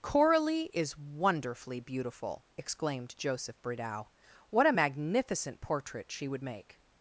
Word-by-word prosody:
"Coralie 320 Hz, +2 st, +5 dB
is 160 Hz, -4 st, -1 dB
wonderfully 145 Hz, -5 st, -1 dB
beautiful," 125 Hz, 0 st, -6 dB
exclaimed 130 Hz, -6 st, -4 dB
Joseph 125 Hz, -4 st, -4 dB
Bridau. 115 Hz, -3 st, -5 dB, 0.4 s
"What 240 Hz, +5 st, +6 dB
a 310 Hz, -, +9 dB
magnificent 165 Hz, -, +1 dB
portrait 145 Hz, -3 st, -4 dB
she 140 Hz, -, -5 dB
would 135 Hz, 0 st, -5 dB
make!" 120 Hz, -8 st, -10 dB
145 Hz, 120 wpm, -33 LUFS, 125-190 Hz, 0.4 s, a